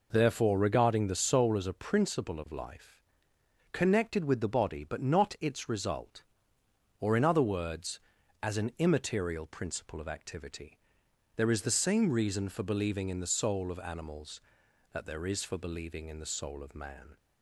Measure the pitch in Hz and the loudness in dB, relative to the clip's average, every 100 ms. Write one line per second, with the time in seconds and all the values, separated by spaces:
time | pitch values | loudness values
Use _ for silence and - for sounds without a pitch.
0 | _ 110 113 - 110 98 104 123 117 110 | _ 4 4 4 2 4 4 4 4 4
1 | 101 90 - 135 120 104 90 - - 208 | 0 0 2 4 4 2 -2 -6 0 2
2 | 202 - 98 80 73 71 60 - - _ | 2 -2 -6 -8 -8 -8 -10 -14 -20 _
3 | _ _ _ _ _ _ _ - 185 208 | _ _ _ _ _ _ _ 2 4 4
4 | 226 208 147 123 107 127 101 73 - - | 2 -2 2 2 2 2 0 -2 -6 -4
5 | 131 170 202 - 156 127 - 107 98 71 | 2 4 4 0 -6 -6 -6 -4 -2 -4
6 | 58 - _ _ _ _ _ _ _ _ | -8 -20 _ _ _ _ _ _ _ _
7 | 104 113 151 160 117 92 82 80 - - | 2 4 6 4 2 0 -4 -6 -10 -12
8 | _ _ _ _ 110 104 110 - 170 143 | _ _ _ _ -4 -2 -2 2 2 2
9 | - 107 87 80 78 - 87 - - 80 | 0 -2 -2 -4 -8 -8 -8 -8 -10 -10
10 | 78 76 - 85 71 - 73 _ _ _ | -8 -8 -10 -12 -12 -16 -18 _ _ _
11 | _ _ _ - 113 110 113 - 180 220 | _ _ _ 0 2 2 2 0 2 2
12 | 208 117 107 98 98 - 92 101 104 98 | 4 4 2 0 -4 -4 -2 0 0 0
13 | 95 90 87 - 113 98 90 87 87 82 | -2 -4 -2 -2 0 -2 -4 -6 -8 -8
14 | 78 76 78 - _ _ _ _ _ 82 | -8 -12 -14 -18 _ _ _ _ _ -10
15 | 78 78 87 101 - 92 87 85 82 82 | -8 -6 -4 -4 -4 -6 -6 -6 -8 -10
16 | 80 78 78 - 76 71 69 73 71 67 | -10 -10 -8 -8 -8 -10 -12 -12 -12 -14
17 | 73 67 _ _ | -20 -20 _ _